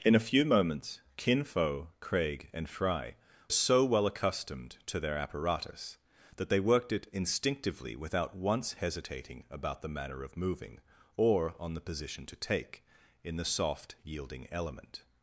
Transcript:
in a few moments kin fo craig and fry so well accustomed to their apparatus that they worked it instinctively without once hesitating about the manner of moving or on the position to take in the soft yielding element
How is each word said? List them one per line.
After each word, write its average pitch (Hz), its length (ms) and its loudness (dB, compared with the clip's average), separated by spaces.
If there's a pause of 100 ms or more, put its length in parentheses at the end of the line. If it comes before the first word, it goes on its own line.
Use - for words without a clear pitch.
in 113 120 10
a 113 140 6
few 139 160 6
moments 90 560 4 (140)
kin 131 280 2
fo 78 460 0 (100)
craig 76 540 -2
and 80 140 -4
fry 80 460 -2 (360)
so - 340 4
well 110 220 4
accustomed 73 800 -4
to - 120 -4
their 76 200 -2
apparatus 76 800 -4 (400)
that 95 100 -4
they 98 120 4
worked 117 340 4
it 98 180 -4
instinctively 92 840 -2
without 82 400 -2
once 104 400 -2
hesitating 76 760 -6
about 69 320 -6
the 78 120 -8
manner 67 300 -8
of 65 140 -12
moving 82 420 -4 (380)
or 95 420 4
on 85 140 -6
the 80 80 -6
position 73 460 -10
to - 80 -16
take - 460 -4 (420)
in 82 120 -6
the 82 80 -4
soft - 520 -2 (100)
yielding 67 440 -10
element - 540 -8 (180)